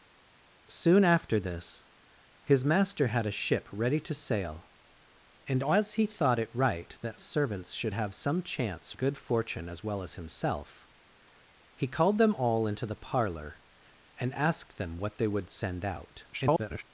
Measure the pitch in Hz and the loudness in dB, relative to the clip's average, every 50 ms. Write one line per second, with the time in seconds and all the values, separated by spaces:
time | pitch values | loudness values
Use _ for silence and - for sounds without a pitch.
0 | _ - - - - _ - - - - - - - - - - - 165 180 202 | _ -20 -20 -20 -20 _ -20 -20 -20 -20 -20 -20 -14 -8 -6 0 4 6 6 8
1 | 196 175 170 165 - - 113 104 90 92 87 87 - - - - - - - - | 8 6 4 4 2 2 0 0 0 0 -6 -6 -8 -10 -12 -14 -16 -20 -20 -20
2 | - - - - - - - - - - 143 131 123 143 156 190 196 190 - - | -20 -20 -20 -20 -20 -20 -20 -18 4 4 4 4 6 4 4 4 4 2 2 0
3 | 139 113 110 123 107 107 101 - - - 131 104 - - - 101 113 127 143 156 | 0 2 2 0 0 -2 -4 -4 0 0 0 0 0 -6 -4 -2 0 2 0 0
4 | 151 - 147 - - - 120 101 92 80 78 85 - - - - - - - - | -2 -4 -6 -6 -2 0 0 0 0 -4 -8 -10 -14 -20 -20 -20 -20 -20 -20 -20
5 | - - - - - - - - - - 135 131 135 139 165 208 208 - - - | -20 -20 -20 -20 -20 -20 -20 -16 -4 -2 0 0 2 4 2 2 2 0 0 0
6 | 220 208 - - 156 131 120 113 113 - - 117 131 123 90 85 - - - - | 0 0 0 2 4 4 4 4 0 -2 0 0 2 2 0 -2 -6 -12 -12 -8
7 | - 113 - - - - - 156 147 120 104 95 - - - - - 110 98 110 | -8 -8 -6 -6 -6 -2 0 0 0 0 -2 -4 -6 -8 -8 -4 -4 -2 -2 -2
8 | 110 101 95 - - 143 151 180 175 - - - 127 104 87 80 - - - - | -2 -4 -4 -4 -2 0 0 0 -2 -4 -4 -2 -2 -2 -2 -6 -8 -10 -6 -2
9 | 127 135 147 - - - 120 117 110 - - - 82 85 87 - - 107 104 101 | -2 -2 -2 -4 -2 0 0 0 0 -2 -6 -6 -6 -8 -8 -6 -4 -4 -4 -4
10 | 92 85 - - 82 80 - - - 151 104 76 73 - - - - - - - | -4 -6 -8 -10 -8 -6 -6 -2 -2 -2 -2 -2 -6 -12 -20 -20 -20 -20 -20 -20
11 | - - - - - - - - - - - - - - - - 139 127 - - | -20 -20 -20 -20 -20 -20 -20 -20 -20 -20 -20 -20 -20 -20 -6 -6 -6 -4 2 2
12 | 160 190 208 208 226 214 202 - 127 117 113 113 113 107 104 - - 104 107 - | 4 4 6 6 4 4 4 2 0 2 2 2 2 0 0 -2 -4 -6 -6 -8
13 | - - - 131 113 101 85 78 76 73 - - - - - - - - - - | -8 -2 0 0 0 0 -2 -6 -8 -12 -14 -16 -20 -20 -20 -20 -20 -20 -20 -20
14 | - - - - 123 127 131 139 143 160 160 - - - - - 95 85 82 87 | -20 -20 -8 -4 -4 -4 -2 0 0 0 0 -2 -6 -10 -8 -8 -6 -6 -4 -4
15 | 101 107 - - 120 107 101 101 92 87 - - - 95 90 90 92 101 85 - | -6 -6 -2 0 0 0 0 -2 -2 -2 -4 -4 -2 -4 -4 -4 -4 -6 -6 -8
16 | - - - - - - - - 139 131 151 - 110 104 - - - _ | -10 -16 -18 -20 -20 -14 -8 -2 2 2 2 2 0 -6 -8 -12 -12 _